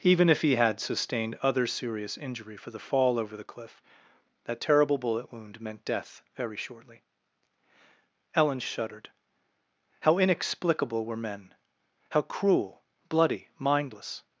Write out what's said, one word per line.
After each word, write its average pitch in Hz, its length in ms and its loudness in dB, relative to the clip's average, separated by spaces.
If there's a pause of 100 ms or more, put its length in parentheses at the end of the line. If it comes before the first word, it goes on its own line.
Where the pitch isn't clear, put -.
Even 175 260 6
if 156 120 4
he 143 140 4
had 113 240 2
sustained 113 640 -4
other 127 240 2
serious 110 500 -6
injury 110 400 -12
for - 140 -14
the 110 80 -12
fall 127 400 2
over 107 180 -6
the 104 60 -12
cliff, - 380 -16 (640)
that 120 140 -4
terrible 147 380 4
bullet 123 340 -2
wound 110 300 -14
meant 110 240 -10
death - 360 -4 (140)
very 113 220 -6
shortly. 117 440 -14 (1300)
Ellen 147 260 2
shuddered. 110 500 -8 (920)
How 160 160 4
inexplicable 160 880 0
were 113 120 -6
men! 101 360 -8 (560)
How 151 140 2
cruel, 147 580 0 (280)
bloody, 160 400 2 (100)
mindless! 139 640 -2 (160)